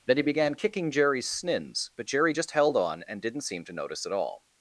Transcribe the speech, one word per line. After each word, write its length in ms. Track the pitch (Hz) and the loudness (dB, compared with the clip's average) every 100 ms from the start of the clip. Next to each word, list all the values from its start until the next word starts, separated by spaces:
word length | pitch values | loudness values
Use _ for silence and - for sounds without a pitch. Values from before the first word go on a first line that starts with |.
'Then 120 | - 131 | 4 4
he 60 | |
began 320 | 143 147 151 | 4 2 0
kicking 380 | 147 214 202 165 | 2 -2 0 0
Jerry's 380 | 147 143 131 - | 4 4 2 -2
snins, 640 | - 180 123 71 - - | -4 -2 -2 -2 -6 -6
but 120 | - 110 | -8 -2
Jerry 260 | 135 165 | 2 2
just 200 | 151 160 | 0 0
held 260 | 151 147 123 | 2 4 4
on 260 | 87 80 - | 2 -2 -8
and 140 | 104 | -6
didn't 200 | 110 135 | -4 -6
seem 240 | - 90 | -6 -8
to 80 | 82 | -8
notice 320 | 82 71 78 | -8 -6 -6
at 80 | 87 | -4
all. 340 | 95 69 50 _ _ | -2 -2 -6 _ _